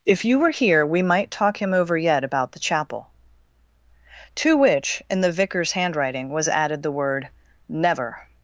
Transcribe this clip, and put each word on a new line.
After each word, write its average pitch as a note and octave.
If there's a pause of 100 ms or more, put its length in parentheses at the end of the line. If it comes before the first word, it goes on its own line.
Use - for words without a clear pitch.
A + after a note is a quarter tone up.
If G3
you B3+
were D#4+
here E3
we E3+
might F#3
talk G#3
him F#3+
over F3
yet D#3
about C3
the D3+
chapel. D3+ (1300)
To D#4+
which, G#3
in F#3+
the F3+
Vicar's F3+
handwriting, C#3
was D#3
added D3+
the D3
word, C#3 (400)
"Never!" D3+ (280)